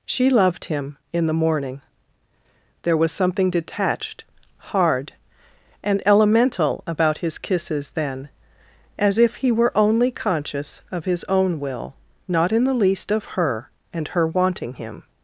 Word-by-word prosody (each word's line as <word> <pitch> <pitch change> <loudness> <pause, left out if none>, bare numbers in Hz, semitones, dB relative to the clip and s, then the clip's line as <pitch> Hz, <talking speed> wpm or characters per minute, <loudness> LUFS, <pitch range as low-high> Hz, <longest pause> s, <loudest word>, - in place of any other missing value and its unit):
She 260 0 +2
loved 190 -9 +3
him 145 -2 -5 0.2
in 170 -1 +1
the 155 - 0
morning. 155 -5 -1 1.0
There 170 -1 +2
was 165 0 +2
something 185 +1 +1
detached, 175 -2 -3 0.3
hard, - - 0 0.7
and 200 -1 +1
elemental 210 - +4
about 160 -2 +1
his 165 -3 -1
kisses 160 -6 -3
then, 140 -2 -4 0.7
as 200 0 +2
if 235 0 +4
he 260 -2 +1
were 235 +1 +2
only 225 +4 +4
conscious 150 - -3
of 175 -3 -5
his 180 -1 0
own 190 -4 +1
will, 130 - -6 0.3
not 170 0 +1
in 225 +2 +3
the 265 +1 +2
least 195 -4 +1
of 215 0 0
her 135 -8 -2 0.2
and 160 -3 -4
her 170 -2 +1
wanting 180 -7 -1
him. 130 - -11
175 Hz, 145 wpm, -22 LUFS, 155-205 Hz, 1.0 s, elemental